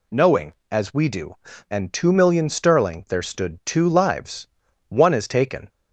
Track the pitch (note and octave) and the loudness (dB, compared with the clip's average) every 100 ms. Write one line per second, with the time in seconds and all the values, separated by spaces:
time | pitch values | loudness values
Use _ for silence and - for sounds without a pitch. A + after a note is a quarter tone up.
0 | _ A#2 F3+ A#2 D2+ _ _ G#2+ G#2 C#3 | _ 2 4 2 -4 _ _ -4 -2 -2
1 | D#3 G2 D2+ - - - _ G2+ F#2 - | -2 -4 -10 -16 -20 -20 _ -6 -6 -2
2 | E3+ F#3 F3+ E3+ D#3 - F3 D#3+ G2 E2 | 0 4 4 2 -2 0 2 2 0 -6
3 | - F2+ F2 - F2+ D#2+ - D#3+ F3 E3 | -6 -6 -6 -6 -8 -6 -4 0 2 2
4 | F#3+ E2+ - - - _ _ _ _ G#2+ | 0 -4 -8 -16 -18 _ _ _ _ 2
5 | F3 C3 - B2 C3 - - _ _ | 2 2 -2 -2 -2 -6 -16 _ _